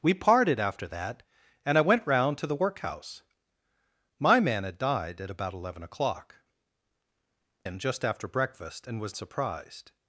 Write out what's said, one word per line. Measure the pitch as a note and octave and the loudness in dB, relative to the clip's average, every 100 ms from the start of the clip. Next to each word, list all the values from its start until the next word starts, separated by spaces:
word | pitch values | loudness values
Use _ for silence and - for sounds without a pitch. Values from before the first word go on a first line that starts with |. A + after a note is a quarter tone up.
We | D#3 | 2
parted | F#3 - A#3+ G#3+ A2+ | 4 6 6 6 2
after | G2+ - F2 | 0 -2 -10
that, | E2+ F#2 B2+ _ _ _ _ | -6 -8 -8 _ _ _ _
and | D3 D3+ | 2 4
I | |
went | D3+ A#3 D#3 | 6 4 4
round | C3 C3+ D3 | 4 4 0
to | D3 | -4
the | |
workhouse. | D3 F#3+ F#3+ - D2+ - - _ _ _ _ _ _ _ _ _ _ | 0 0 -2 -8 -8 -12 -18 _ _ _ _ _ _ _ _ _ _
My | D3+ B3 | 4 6
man | E3+ G#2+ | 4 0
had | F#2+ F2+ | -4 -4
died | C3 B2+ E2 F2 | -2 -2 -4 -8
at | F#2+ | -10
about | F2+ F#2+ | -6 -6
eleven | F#2 F2+ F2 | -6 -10 -10
o'clock. | E2+ - C3+ F#2 - - _ _ _ _ _ _ _ _ _ _ _ _ | -14 -2 -2 -2 -12 -20 _ _ _ _ _ _ _ _ _ _ _ _
him | F#2 F#2+ | -12 -6
just | C3 B2+ | -4 -2
after | A#2+ - F#2+ | -4 -4 -4
breakfast, | B2+ C3 - E2 - | -2 -2 -6 -14 -12
and | - A2+ | -10 -8
was | G#2 - | -8 -10
surprised. | - - B2+ D#2+ - - - _ | -10 -6 -4 -6 -12 -18 -20 _